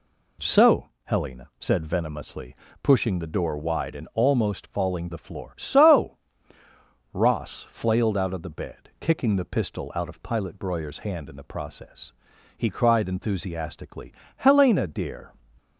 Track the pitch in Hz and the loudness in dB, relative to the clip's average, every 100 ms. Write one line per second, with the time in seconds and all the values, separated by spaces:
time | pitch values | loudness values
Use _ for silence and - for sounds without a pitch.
0 | _ _ _ - - - 233 127 - _ | _ _ _ -10 2 6 6 4 -4 _
1 | - 104 71 62 - _ - 95 80 90 | -2 -2 -2 -8 -18 _ 0 0 0 -2
2 | 80 76 - 76 65 - - - - 135 | -2 -6 -10 -10 -12 -16 -20 -6 2 4
3 | 113 92 82 92 85 76 80 78 69 73 | 4 -2 -2 -2 -2 -2 -2 -2 -4 -8
4 | 78 - 127 135 104 101 - 101 95 90 | -8 0 2 2 0 -2 -8 -2 -2 -2
5 | 85 87 - 78 58 - - 269 320 262 | -4 -8 -10 -12 -12 -12 0 6 6 6
6 | - _ _ _ _ - - _ _ _ | 2 _ _ _ _ -20 -20 _ _ _
7 | _ 92 117 98 - - - - 117 117 | _ 0 2 2 -6 -14 -16 -4 0 2
8 | 113 101 95 90 85 78 71 - - _ | 2 2 -2 -4 -6 -8 -10 -10 -20 _
9 | - 165 117 98 87 113 98 - 71 87 | -2 0 2 0 0 -4 -4 -6 -6 -4
10 | 80 - - 117 95 - 98 87 76 - | -6 -8 -4 -4 -4 -6 -4 -4 -6 -6
11 | 107 87 76 69 69 87 76 - - - | -6 -6 -8 -14 -10 -8 -8 -10 -14 -16
12 | - _ _ _ _ _ 113 - 120 117 | -16 _ _ _ _ _ -4 2 4 4
13 | 95 92 110 98 95 82 78 - 76 - | 2 -2 -2 -4 -4 -6 -6 -8 -12 -12
14 | 62 - - _ 262 285 277 175 92 101 | -14 -18 -20 _ 4 6 6 4 0 -2
15 | 80 62 - _ _ _ _ | -4 -6 -14 _ _ _ _